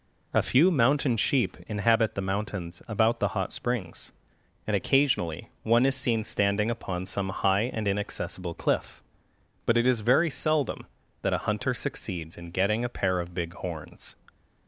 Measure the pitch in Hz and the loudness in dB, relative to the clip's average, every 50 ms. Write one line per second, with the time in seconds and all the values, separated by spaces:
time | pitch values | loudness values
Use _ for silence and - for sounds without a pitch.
0 | _ _ _ _ _ _ - 113 - - - 127 165 190 175 135 117 127 147 143 | _ _ _ _ _ _ 0 0 0 4 4 4 6 6 4 4 4 4 2 2
1 | - 135 117 110 - - - 135 107 92 - - - - 107 104 92 117 113 110 | 2 0 0 0 0 0 2 2 2 0 -4 -12 -8 -4 -4 0 4 4 4 4
2 | 113 107 _ 98 98 95 98 101 104 - - 92 87 85 - - - - 107 101 | 2 0 _ -2 -2 0 0 -2 -2 -2 -4 -6 -6 -6 -10 -12 -10 -6 0 2
3 | 110 113 120 - 104 95 - 101 95 - - - - 120 123 110 90 92 98 - | 2 2 4 2 -2 0 0 -2 -4 -2 -6 -6 -4 -2 -2 -2 -6 -10 -12 -12
4 | - - _ _ _ _ _ _ _ _ _ _ _ - 104 98 - - 135 135 | -14 -14 _ _ _ _ _ _ _ _ _ _ _ 0 0 0 2 2 4 4
5 | 143 135 - - 90 82 78 85 - - _ _ _ 107 117 117 127 135 127 - | 4 2 0 -2 -2 -2 -4 -6 -10 -16 _ _ _ 2 4 4 4 4 2 2
6 | - 123 117 110 107 - - - 101 101 101 101 107 113 117 - - - 90 90 | 0 0 0 0 -2 -2 0 2 2 2 2 2 0 0 -2 -4 -4 -4 -4 -2
7 | 92 - - 101 98 95 95 - - 98 95 101 110 127 - 110 107 104 98 104 | -2 -2 -2 -2 -2 -2 -4 0 2 2 2 2 0 -2 -2 -2 -2 0 0 -2
8 | 101 - - - 90 85 - - 90 87 82 - - 147 131 92 - - - - | -2 -4 -4 -4 -4 -4 -4 -4 -4 -6 -6 -2 0 0 0 0 -2 -12 -20 -20
9 | _ _ _ _ _ _ _ _ _ _ _ _ _ - 113 117 117 127 123 107 | _ _ _ _ _ _ _ _ _ _ _ _ _ 2 2 4 4 2 0 2
10 | 104 117 127 151 170 160 - - - 156 156 156 131 - - - - _ _ _ | 2 2 2 2 2 0 0 2 2 2 2 2 0 -2 -6 -8 -10 _ _ _
11 | _ _ _ _ - 98 92 95 - - 104 104 - 135 123 - - 135 - - | _ _ _ _ -2 0 0 0 0 0 -2 0 0 -2 -2 -2 -4 -4 -4 -4
12 | - - 92 85 80 80 - - 87 85 85 92 95 101 107 113 120 120 _ - | -4 -4 -4 -4 -6 -8 -10 -10 -10 -6 -2 0 0 2 0 0 -2 -4 _ -2
13 | - 95 92 90 87 87 87 90 85 82 87 - - 90 82 78 76 - 87 - | 0 0 0 0 -2 -4 -4 -4 -4 -4 -6 -6 -6 -4 -4 -6 -8 -12 -12 -12
14 | - - - _ _ - _ _ _ _ _ _ _ | -12 -12 -12 _ _ -20 _ _ _ _ _ _ _